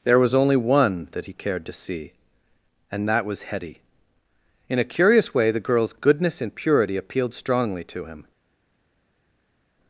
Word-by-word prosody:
There 125 0 +6
was 125 -1 +3
only 135 +1 +5
one 120 - +2
that - - -8
he - - -14
cared - - -5
to - - -10
see, 80 -5 -9 0.8
and 100 +1 -4
that 110 -1 +2
was 105 0 -8
Hetty. 90 -6 -9 0.9
In 125 0 -1
a 120 - +2
curious 210 +5 +4
way 110 0 +3
the 110 -3 -5
girl's 115 -3 +1
goodness 150 +4 +2
and 115 -5 -6
purity 105 -11 +1
appealed 125 +5 -3
strongly 120 -9 -2
to - - -10
him. 80 -2 -16
115 Hz, 160 wpm, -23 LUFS, 100-135 Hz, 0.9 s, There